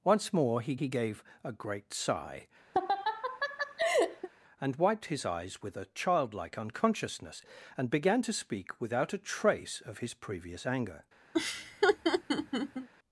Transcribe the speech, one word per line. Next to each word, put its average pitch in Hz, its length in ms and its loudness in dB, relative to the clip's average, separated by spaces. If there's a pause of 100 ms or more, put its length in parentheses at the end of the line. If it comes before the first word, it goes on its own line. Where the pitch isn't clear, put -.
Once 196 300 4
more 120 280 4
he 131 140 -2
he 139 140 -2
gave 117 360 0 (200)
a 139 80 -4
great 101 400 -6
sigh, 73 560 -2 (2000)
and 135 160 -2
wiped 202 300 2
his 143 180 -4
eyes 87 380 -4
with 104 160 -8
a 95 160 -8
childlike 110 640 0
unconsciousness, 110 840 -2 (360)
and 127 120 0
began 185 320 4
to 233 120 -2
speak - 480 -6
without 120 340 0
a 196 40 -4
trace - 640 0
of - 200 -12
his 120 120 -4
previous 87 540 -8
anger. 117 380 -2 (2000)